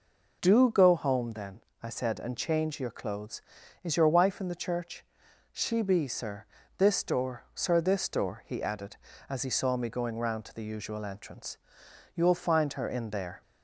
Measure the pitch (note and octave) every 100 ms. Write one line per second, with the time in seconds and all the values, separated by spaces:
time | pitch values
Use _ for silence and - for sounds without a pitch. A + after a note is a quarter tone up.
0 | _ _ _ _ F3+ A3 B3+ A3+ F3+ E3+
1 | C#3+ C3 A#2+ A2 G2 G2 _ _ A#2 -
2 | A#2+ G#2+ - - - D#3 D#3 - B2 -
3 | A#2 G#2 G#2+ - _ - - _ F3 E3+
4 | D#3 E3+ F#3+ - F#3 F3 - F3 E3+ -
5 | _ _ _ _ _ - - A3+ F#3+ F3+
6 | C3+ - A2+ G#2 - - _ - G3 F#3+
7 | - C3+ C3 A#2+ _ - - E3+ E3 F#3+
8 | - B2+ F#2+ G#2+ - B2 F#2+ G#2+ G2+ -
9 | - - - C3 C3+ - C3 B2+ A#2 B2+
10 | A#2+ A2+ A#2 A2 G#2 - G#2+ G#2+ G2+ G#2+
11 | G#2 G2 - F2 - - _ - - -
12 | - - F3 F3 - D#3+ D3+ - G#2 A#2
13 | A2+ G#2 F2+ - _ _